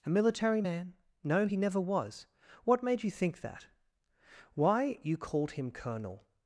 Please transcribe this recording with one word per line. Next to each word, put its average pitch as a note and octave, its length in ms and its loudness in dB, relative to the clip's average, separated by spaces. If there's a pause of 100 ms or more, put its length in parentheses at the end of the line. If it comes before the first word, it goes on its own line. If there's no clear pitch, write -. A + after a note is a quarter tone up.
"A - 60 -6
military A3 540 2
man! F3 340 -4 (300)
No, F3+ 220 4
he G3+ 120 0
never G3 240 2
was. F3 460 -2 (380)
What A#3+ 180 4
made B3 200 0
you G3+ 80 0
think - 300 -2
that?" - 280 -12 (840)
"Why A3 480 2
you D#3 160 -2
called D3 360 -2
him C3 180 -6
'Colonel.'" A2 500 -8 (240)